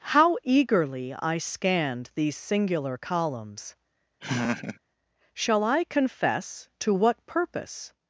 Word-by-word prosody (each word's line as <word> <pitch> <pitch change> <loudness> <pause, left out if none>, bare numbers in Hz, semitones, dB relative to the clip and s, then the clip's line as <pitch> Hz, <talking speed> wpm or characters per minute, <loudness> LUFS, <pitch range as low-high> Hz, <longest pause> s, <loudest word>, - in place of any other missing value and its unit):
How 315 +5 +6
eagerly 170 - +2
I 160 +1 0
scanned 155 -8 -1
these 150 -2 -1
singular 175 -11 -1
columns! 125 - -5 1.6
Shall 215 -2 +2
I 285 +10 +2
confess 280 -6 -1
to 210 - +2
what 230 +4 +2
purpose? 340 +1 -5
185 Hz, 95 wpm, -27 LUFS, -, 1.6 s, How